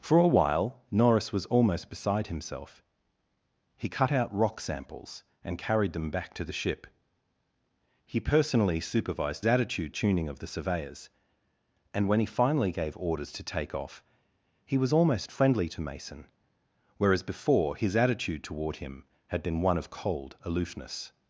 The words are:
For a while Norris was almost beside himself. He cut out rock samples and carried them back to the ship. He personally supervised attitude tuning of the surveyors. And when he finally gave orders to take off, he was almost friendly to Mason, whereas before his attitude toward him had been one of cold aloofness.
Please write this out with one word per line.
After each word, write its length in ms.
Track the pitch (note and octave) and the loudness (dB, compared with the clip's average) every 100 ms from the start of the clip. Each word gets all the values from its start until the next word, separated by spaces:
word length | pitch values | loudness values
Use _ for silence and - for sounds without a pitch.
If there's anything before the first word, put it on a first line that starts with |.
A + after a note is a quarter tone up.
For 160 | - E3 | 6 6
a 100 | F3 | 8
while 540 | A2+ C#2+ D#2 A2+ - _ | 6 4 2 0 -4 _
Norris 420 | G#2 A#2+ A2+ - | 4 6 6 2
was 140 | G2+ | -4
almost 440 | - B2 A2+ E2+ - | 2 4 4 2 -6
beside 380 | - G#2+ G#2 G#2+ | -6 -2 -2 -2
himself. 560 | E2 - C2+ C#2+ - _ _ _ _ _ _ _ _ _ _ | -6 -6 -10 -12 -20 _ _ _ _ _ _ _ _ _ _
He 100 | F#2 | -8
cut 240 | - A2+ | 0 0
out 240 | C#3 A#2+ | 2 0
rock 240 | G2+ G#2+ - | 2 0 0
samples 640 | - C#2+ - C#2 - - _ _ | -6 -6 -8 -14 -14 -18 _ _
and 140 | - F2+ | -8 -6
carried 360 | - A2 G2+ | 0 0 0
them 160 | E2 D#2+ | -2 -4
back 240 | F2+ F2 | -4 -6
to 120 | - | -8
the 140 | E2+ - | -8 -4
ship. 280 | F#2+ - - _ _ _ _ _ _ _ _ _ _ _ | -4 -4 -10 _ _ _ _ _ _ _ _ _ _ _
He 140 | _ A2+ | _ -4
personally 600 | B2 D3+ D3 B2 G2 E2 | 2 2 4 2 2 0
supervised 640 | - A#2 - D#2+ D2 D2+ | 0 -2 -2 -2 -4 0
attitude 480 | A2 B2 A#2+ - D#2 | 2 2 0 -4 -6
tuning 320 | - G#2 F#2 D#2 | 0 2 2 0
of 120 | C#2 | -8
the 80 | D#2+ | -8
surveyors. 600 | - D#2 F2 C#2 C#2 - _ _ _ _ _ _ _ _ | -6 -2 -4 -6 -12 -20 _ _ _ _ _ _ _ _
And 160 | G2+ G2+ | -2 2
when 100 | G#2+ | 2
he 60 | |
finally 460 | G#2+ - B2+ D3+ G2 | 2 2 2 2 0
gave 260 | F2 D#2 - | 0 -4 -4
orders 340 | F2 D#2 D2 | -2 -2 -4
to 100 | - | -10
take 300 | E2+ E2 D2 | -6 -4 -4
off, 280 | C#2 C#2 - _ _ _ _ _ _ | -6 -8 -14 _ _ _ _ _ _
he 120 | _ C3+ | _ 0
was 160 | C3 | 2
almost 380 | D3+ E3 A2 - | 4 4 2 -4
friendly 380 | - C3+ A#2 E2+ | 2 4 4 0
to 120 | - | -4
Mason, 460 | D2+ C#2 - C#2+ D2 _ _ _ _ _ _ _ | -8 -8 -14 -16 -18 _ _ _ _ _ _ _
whereas 260 | G2+ F#2 | 2 2
before 520 | - - - B2 D2+ | 0 -4 2 2 2
his 200 | C#2+ G#2 | 0 0
attitude 480 | G#2+ B2 A#2+ - D#2 | 2 2 0 -4 -6
toward 340 | - D2+ D#2 D2 | -6 -6 -4 -6
him 280 | C#2 C#2 _ _ _ | -10 -12 _ _ _
had 160 | E2+ | -4
been 180 | E2+ E2 | -2 0
one 160 | F#2 E2+ | 2 2
of 140 | - | -2
cold 460 | - G#2 D2+ C2+ - | -8 -4 -4 -8 -12
aloofness. 680 | F2+ E2 E2+ - A#1+ - - _ | -4 -2 -2 -6 -12 -14 -14 _